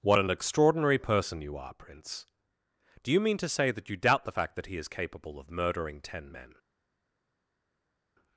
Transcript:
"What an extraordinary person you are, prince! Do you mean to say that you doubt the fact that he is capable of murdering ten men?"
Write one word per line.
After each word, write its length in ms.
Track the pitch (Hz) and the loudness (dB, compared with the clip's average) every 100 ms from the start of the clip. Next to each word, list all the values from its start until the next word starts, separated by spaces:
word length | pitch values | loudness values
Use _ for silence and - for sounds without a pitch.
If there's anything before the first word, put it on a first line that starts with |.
"What 160 | 101 101 | 6 6
an 140 | 98 | 6
extraordinary 640 | 92 - - 151 165 147 135 | 0 0 4 6 6 2 2
person 440 | - 104 - 82 | 2 2 2 -8
you 160 | 73 71 | -8 -10
are, 160 | 65 | -12
prince! 520 | - - 76 - - - _ _ _ _ _ _ - | -16 -20 -18 -14 -16 -16 _ _ _ _ _ _ -10
Do 80 | - | 2
you 80 | 170 | 2
mean 180 | 220 208 | 2 0
to 100 | 170 | -2
say 240 | - 135 | 0 0
that 160 | 110 - | 0 -6
you 80 | 98 | -2
doubt 260 | 120 139 | 2 2
the 80 | - | 0
fact 260 | 92 82 - | -4 -4 -6
that 100 | - | -8
he 100 | 90 | -8
is 120 | 76 | -8
capable 520 | - 85 82 78 73 | -6 -8 -8 -14 -14
of 100 | 71 | -10
murdering 520 | 87 87 87 80 73 | -2 -2 -2 -6 -10
ten 280 | - 87 73 | -14 -14 -14
men?" 220 | 82 64 _ _ _ _ _ _ _ _ _ _ _ _ _ _ _ _ _ _ | -18 -20 _ _ _ _ _ _ _ _ _ _ _ _ _ _ _ _ _ _